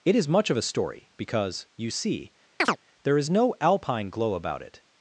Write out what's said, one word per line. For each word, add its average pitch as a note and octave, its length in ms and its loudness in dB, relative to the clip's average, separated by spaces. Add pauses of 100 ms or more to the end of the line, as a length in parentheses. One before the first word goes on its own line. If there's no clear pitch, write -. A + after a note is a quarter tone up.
"It F#3+ 120 4
is G3 120 2
much F#3+ 220 2
of C#3 80 2
a A2 60 2
story, D#2 560 -4
because, G2+ 580 -4
you A2+ 140 -6
see, A2 420 -6 (720)
there C#3+ 140 2
is D3 120 0
no A3 300 2
Alpine C#3+ 500 2
glow A2 260 -2
about D#2+ 260 -4
it." - 220 -18 (180)